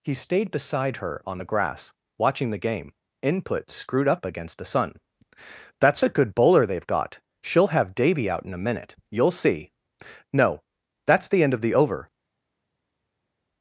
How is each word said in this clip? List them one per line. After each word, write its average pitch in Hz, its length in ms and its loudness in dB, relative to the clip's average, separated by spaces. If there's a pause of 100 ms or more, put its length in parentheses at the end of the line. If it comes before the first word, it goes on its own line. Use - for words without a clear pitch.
He 139 120 -4
stayed 190 340 -4
beside 135 480 -4
her 82 300 -8
on 92 140 -8
the 92 100 -10
grass, 95 440 -4 (240)
watching 123 340 0
the 101 140 -6
game, 104 280 -4 (280)
input 147 480 -2
screwed - 380 -4
up 165 180 -2
against 85 320 -10
the 95 80 -12
sun. 101 360 -4 (800)
"That's 143 240 4
a 254 40 2
good 113 260 0
bowler 139 300 6
they've 95 220 -6
got, - 320 -4 (220)
she'll 170 340 2
have 98 220 0
Davy 123 340 2
out 82 140 -4
in 92 100 -10
a 90 100 -6
minute, 113 300 -4 (160)
you'll 127 220 2
see.... 101 400 -2 (600)
No, 110 300 2 (420)
that's 143 220 2
the 185 160 2
end 135 100 4
of 110 100 -2
the 110 120 0
over 120 360 2 (1500)